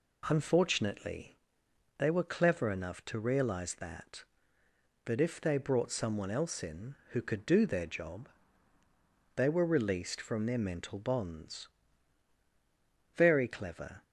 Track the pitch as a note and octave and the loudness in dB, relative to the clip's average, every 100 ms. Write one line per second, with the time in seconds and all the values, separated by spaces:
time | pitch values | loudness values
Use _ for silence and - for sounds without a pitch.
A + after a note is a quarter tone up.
0 | _ _ - D#3 - E3 F#3 - G#2+ - | _ _ 0 0 4 4 4 2 0 -2
1 | - E2+ - _ _ _ _ _ _ - | -8 -10 -12 _ _ _ _ _ _ -2
2 | D3 F3 E3 - E3+ E3 A2+ F#2+ F2+ E2+ | 0 0 -2 4 4 4 -2 -2 -4 -8
3 | - A2+ A2+ C#3 B2 F#2 F2+ - F2 E2 | -8 -4 0 2 2 -2 -6 -8 -10 -12
4 | - - - _ _ _ _ _ _ _ | -16 -20 -20 _ _ _ _ _ _ _
5 | - A#2 E3 - E3 C#3+ C3+ B2+ - - | -4 2 2 2 0 0 2 2 2 -2
6 | A2+ G#2+ F#2+ A#2+ E3 - F2 D#2+ A#2 - | -2 0 0 -2 -2 -4 -8 -8 -12 -14
7 | _ B2 - G#2+ - F#3 G#3+ F#2 D#2+ - | _ -6 -2 -6 4 4 4 0 -4 -8
8 | D#2+ F#2 C3+ _ _ _ _ _ _ _ | -10 -12 -14 _ _ _ _ _ _ _
9 | _ _ _ - C3 E3+ E3+ D#3+ G#2 F2+ | _ _ _ 0 2 4 4 4 4 0
10 | F2+ - - A2 A2+ B2 G2 F2 - G2+ | -2 -10 -4 -2 0 0 -2 -4 -8 -6
11 | A2 B2+ F2+ D#2+ E2 - - _ _ _ | -2 -2 -2 -10 -12 -14 -16 _ _ _
12 | _ _ _ _ _ _ _ _ _ _ | _ _ _ _ _ _ _ _ _ _
13 | _ - E3+ D3 A#2+ - F#2 D#2+ C#2 G2 | _ 4 6 6 2 -4 -10 -8 -12 -12
14 | _ | _